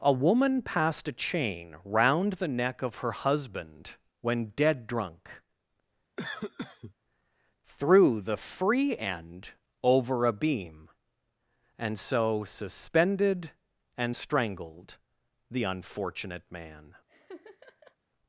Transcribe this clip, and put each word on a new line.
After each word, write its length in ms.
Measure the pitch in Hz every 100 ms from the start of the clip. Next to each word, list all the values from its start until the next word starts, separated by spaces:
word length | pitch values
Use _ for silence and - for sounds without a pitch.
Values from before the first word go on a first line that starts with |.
A 80 | 143
woman 520 | 131 143 240 269 262
passed 440 | - 180 160 156 156
a 40 |
chain 640 | 131 - 170 117 87 85 78
round 480 | 98 107 123 156 202
the 160 | 185 170
neck 340 | 123 123 123
of 140 | 127 -
her 160 | 123
husband 840 | 107 139 147 131 95 80 76 - - _ _
when 320 | 117 120 110 -
dead 320 | 151 143 110
drunk, 540 | 120 95 82 - - _ _ _ _ _ _ _ - - - 208 - - - 104 _ _ _ _ _ _ _
threw 560 | _ - 143 190 170 110
the 160 | 98 107
free 640 | - - 185 254 285 254
end 540 | 104 87 82 87 - _ _ _
over 420 | 127 131 120 127 120
a 60 |
beam, 580 | 104 156 123 87 78 78 _ _ _ _ _ _ _ _ -
and 220 | 110 107
so 440 | - 127 110 107
suspended 1080 | 104 - 98 - - 160 180 196 202 185 165 _ _ _ _ -
and 200 | 120
strangled 840 | 120 - 147 113 95 82 80 95 - _ _ _ _ _
the 140 | 123
unfortunate 840 | 101 92 - - 95 - 98 90 _
man. 460 | 87 80 76 76 - _ _ _ 381 440 - - _ - _ _ _